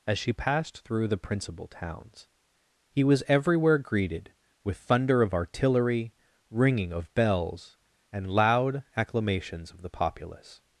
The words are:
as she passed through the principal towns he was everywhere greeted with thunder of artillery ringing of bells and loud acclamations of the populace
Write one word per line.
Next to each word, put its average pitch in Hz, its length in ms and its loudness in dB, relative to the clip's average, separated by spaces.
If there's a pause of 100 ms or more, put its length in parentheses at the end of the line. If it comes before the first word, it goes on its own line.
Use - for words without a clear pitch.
as 107 100 0
she - 160 -2
passed - 480 -4
through 110 260 -2
the 104 100 0
principal 95 500 -8
towns - 600 -12 (640)
he 139 140 0
was 135 240 4
everywhere 156 500 4
greeted 98 560 -2 (300)
with 98 140 -4
thunder 127 440 2
of 104 120 2
artillery 120 800 0 (360)
ringing 117 420 2
of 85 220 -6
bells 92 640 0 (340)
and 98 180 -6
loud 120 540 2 (140)
acclamations 98 760 -2
of - 100 -20
the 90 80 -10
populace - 720 -6 (200)